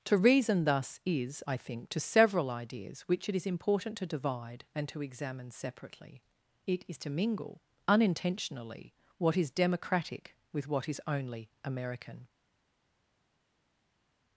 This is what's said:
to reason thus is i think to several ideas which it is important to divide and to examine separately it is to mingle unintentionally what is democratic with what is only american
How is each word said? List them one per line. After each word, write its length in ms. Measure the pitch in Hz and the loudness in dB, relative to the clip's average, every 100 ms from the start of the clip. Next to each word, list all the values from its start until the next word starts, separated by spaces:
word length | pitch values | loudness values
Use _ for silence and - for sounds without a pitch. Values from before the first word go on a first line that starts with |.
to 120 | - 202 | 4 6
reason 480 | 214 269 226 190 | 8 6 4 4
thus 340 | 151 139 131 - | 4 2 0 -6
is 380 | 185 156 123 143 | -2 0 -2 -6
i 120 | - 131 | -6 -6
think 320 | - 117 - | -6 -10 -6
to 100 | 156 | -6
several 500 | - 220 220 190 131 | 4 8 8 6 -2
ideas 540 | 120 117 123 95 131 | -4 -8 -10 -10 -12
which 260 | - 180 - | -2 -2 0
it 60 | |
is 100 | 190 | -2
important 520 | 190 175 - 202 220 214 | -2 -2 0 0 0 -6
to 100 | 180 | -6
divide 580 | 143 139 123 117 123 - | -2 -2 -4 -8 -14 -8
and 140 | 151 147 | -6 -6
to 120 | 156 | -6
examine 500 | 143 127 139 131 123 | -8 -6 -8 -8 -12
separately 720 | - 131 - 117 - - 123 _ _ _ _ - | -8 -8 -8 -16 -16 -20 -20 _ _ _ _ -4
it 180 | 180 - | -4 -4
is 120 | 156 | -8
to 120 | 151 | -6
mingle 520 | 143 226 220 - - _ _ - | -2 -2 -2 -6 -12 _ _ 4
unintentionally 1040 | 214 220 170 180 185 - 135 113 - 117 _ _ _ | 6 6 4 0 -2 -6 -8 -10 -12 -14 _ _ _
what 220 | 165 165 | 2 4
is 120 | 151 | 0
democratic 840 | - 180 - - 180 - - - _ _ | 2 2 2 0 0 0 -10 -12 _ _
with 160 | 156 139 | -6 -2
what 180 | 143 139 | -2 -2
is 140 | 139 - | -6 -2
only 420 | 143 127 117 110 _ | -2 -2 -8 -12 _
american 640 | 135 127 127 123 - 120 123 _ _ _ _ _ _ _ _ _ _ _ _ _ _ _ _ _ _ _ _ | -6 -4 -4 -8 -10 -16 -18 _ _ _ _ _ _ _ _ _ _ _ _ _ _ _ _ _ _ _ _